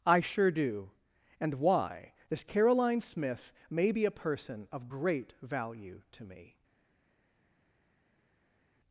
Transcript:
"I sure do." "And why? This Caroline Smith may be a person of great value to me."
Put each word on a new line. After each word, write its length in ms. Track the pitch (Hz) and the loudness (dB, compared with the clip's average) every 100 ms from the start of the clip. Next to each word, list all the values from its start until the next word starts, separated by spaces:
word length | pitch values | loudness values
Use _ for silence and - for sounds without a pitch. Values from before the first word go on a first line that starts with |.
"I 140 | - 175 | 6 4
sure 300 | - - 190 | 4 2 2
do." 440 | 160 135 101 95 _ _ _ _ _ | 4 0 -2 -8 _ _ _ _ _
"And 140 | 156 | -4
why? 600 | 135 156 180 90 87 - _ _ | 2 4 4 0 -6 -16 _ _
This 140 | 156 | -8
Caroline 580 | - 208 226 254 240 240 | -2 4 4 4 2 -2
Smith 520 | - - 135 120 - _ - | -4 -4 -4 -4 -10 _ -6
may 220 | 160 202 | 0 2
be 160 | 220 208 | 2 0
a 60 | |
person 560 | - 165 143 - 110 101 | -2 -4 -4 -6 -12 -10
of 180 | 139 123 | -12 -10
great 480 | 135 180 147 110 _ | -4 0 0 -4 _
value 640 | 127 135 117 113 98 95 _ | -8 -6 -6 -8 -14 -16 _
to 140 | - 107 | -18 -16
me." 320 | 90 87 _ _ _ _ _ _ _ _ _ _ _ _ _ _ _ _ _ _ _ _ _ _ _ _ | -16 -20 _ _ _ _ _ _ _ _ _ _ _ _ _ _ _ _ _ _ _ _ _ _ _ _